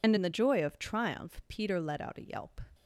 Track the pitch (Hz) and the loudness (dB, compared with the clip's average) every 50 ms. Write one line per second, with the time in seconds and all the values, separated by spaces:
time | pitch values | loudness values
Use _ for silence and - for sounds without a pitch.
0 | - 220 214 208 180 175 160 - 226 269 277 185 151 147 - _ - - - 220 | 6 6 4 4 2 0 2 2 4 4 4 4 2 0 -2 _ -8 -4 -2 0
1 | 240 190 - - - 170 - - - _ - - 214 196 190 175 160 151 147 143 | 0 0 -2 -4 -10 -12 -14 -14 -14 _ -6 -4 -2 0 0 0 0 -2 -4 -4
2 | - - - - - - - - - - - - - - - _ _ | -6 -8 -8 -12 -12 -8 -8 -8 -8 -10 -12 -14 -14 -14 -16 _ _